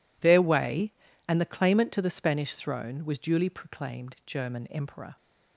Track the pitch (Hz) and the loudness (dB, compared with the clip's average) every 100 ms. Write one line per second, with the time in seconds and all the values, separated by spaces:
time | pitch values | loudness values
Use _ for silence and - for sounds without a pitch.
0 | _ _ 165 180 170 147 127 143 214 _ | _ _ 8 8 6 2 0 -4 -6 _
1 | _ _ - 170 170 - 190 202 233 - | _ _ -2 0 0 2 4 4 2 0
2 | 180 - 165 147 143 - - 123 113 135 | -2 0 0 0 -4 -8 -6 -6 -6 -8
3 | 156 143 - 165 185 - - - 135 123 | -6 -6 0 0 0 -6 -18 -10 -8 -8
4 | 123 - - 143 127 120 120 151 139 - | -12 -16 -10 -6 -6 -6 -8 -6 -6 -8
5 | - - _ _ _ | -16 -16 _ _ _